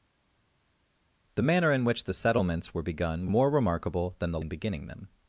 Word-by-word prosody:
The - - 0
manner 165 -2 +4
in 130 -3 +2
which 120 -1 +1
the 95 - -3
settlements 90 -6 +2
were 85 - -3
begun 85 +1 -4
more 120 +8 +4
remarkable 90 - 0
than 85 -1 -3
the 80 - -3
in 80 0 -7
beginning 95 -8 -6
them. - - -15
90 Hz, 170 wpm, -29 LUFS, 85-120 Hz, -, manner